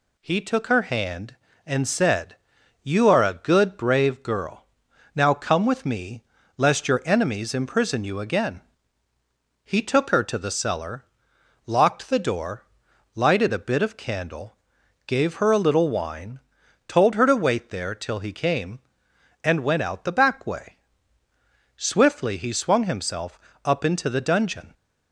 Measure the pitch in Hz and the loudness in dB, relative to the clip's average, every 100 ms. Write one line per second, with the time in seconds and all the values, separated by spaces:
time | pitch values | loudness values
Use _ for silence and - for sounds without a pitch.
0 | _ _ - 185 202 226 226 247 - 117 | _ _ -6 -6 -2 -4 0 0 0 -4
1 | 92 87 110 - _ _ - 139 131 - | -4 -6 -12 -16 _ _ -4 -2 -2 0
2 | 180 95 82 - _ _ _ _ 135 180 | 2 2 -2 -20 _ _ _ _ -2 4
3 | 233 151 101 90 - 180 202 - 120 131 | 6 6 4 0 2 2 2 0 0 2
4 | 139 127 - 107 80 - _ _ _ _ | 2 -2 -4 -4 -4 -12 _ _ _ _
5 | _ 147 143 147 - 165 220 254 139 107 | _ 0 2 0 2 2 2 0 -2 -6
6 | 92 117 _ _ _ - 139 143 - 127 | -8 -14 _ _ _ 0 2 2 0 -2
7 | 156 214 185 101 113 131 131 226 233 123 | 2 0 0 -2 -4 -4 -2 -2 -2 -4
8 | 101 98 107 175 208 87 _ _ _ _ | -4 -6 -4 -4 -4 -10 _ _ _ _
9 | _ _ _ _ _ _ _ 196 220 277 | _ _ _ _ _ _ _ -4 2 0
10 | 277 151 110 107 101 - 113 85 82 123 | 2 0 0 -6 -6 -4 -4 -4 -6 -12
11 | _ _ _ _ _ _ - 117 160 - | _ _ _ _ _ _ -4 2 2 2
12 | - 262 170 90 82 104 _ _ _ _ | -4 -2 -2 -4 -6 -10 _ _ _ _
13 | _ 113 127 196 226 98 - 131 214 - | _ 0 2 2 0 -2 -2 -2 -2 -6
14 | - 98 87 78 104 _ _ _ _ _ | -8 -6 -8 -12 -16 _ _ _ _ _
15 | - 127 160 - 214 214 165 151 165 104 | -4 0 0 0 2 4 4 2 2 -2
16 | 82 78 95 131 _ _ _ _ - 175 | -4 -8 -12 -16 _ _ _ _ 0 4
17 | 208 214 254 262 151 117 - 92 90 107 | 4 4 2 4 2 0 -4 -8 -8 -8
18 | - 107 104 98 165 151 87 120 _ _ | -6 -6 -6 -4 -4 -2 -6 -14 _ _
19 | _ _ _ _ 156 165 127 160 92 95 | _ _ _ _ 0 0 0 0 -2 -4
20 | - 180 269 - - 85 - _ _ _ | -4 2 2 0 -8 -10 -12 _ _ _
21 | _ _ _ _ _ _ _ _ - 180 | _ _ _ _ _ _ _ _ -2 4
22 | 277 - 120 98 120 113 - 214 202 113 | 4 4 -6 -4 -6 -6 0 0 0 -4
23 | - 85 87 - _ _ - 143 156 175 | -6 -8 -10 -14 _ _ -2 0 0 -2
24 | 143 127 135 180 220 - 85 _ _ _ | -2 -2 0 0 0 -6 -14 _ _ _
25 | _ | _